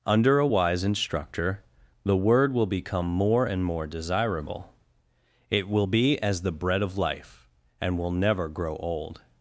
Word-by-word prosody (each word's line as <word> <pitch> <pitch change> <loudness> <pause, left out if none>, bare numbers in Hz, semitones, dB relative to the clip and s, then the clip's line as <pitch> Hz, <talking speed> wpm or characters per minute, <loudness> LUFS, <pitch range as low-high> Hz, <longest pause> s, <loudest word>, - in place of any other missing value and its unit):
Under 115 +7 +5
a 145 - +4
wise 90 -8 +2
instructor 95 -2 -2 0.4
the 100 -1 +3
word 120 +8 +4
will 115 -3 +2
become 90 -2 -3
more 100 +8 +2
and 95 -5 -2
more 85 -3 -3
desirable. 85 +2 -4 0.8
It 100 -1 +1
will 105 -1 +2
be 120 +8 +3
as 100 -4 -1
the 95 -3 -1
bread 90 +5 -1
of 100 0 -4
life, 65 -9 -4 0.3
and 90 -1 -1
will 85 0 -3
never 90 -1 +1
grow 80 -1 -5
old. 85 -1 -7
95 Hz, 160 wpm, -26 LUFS, 85-105 Hz, 0.8 s, Under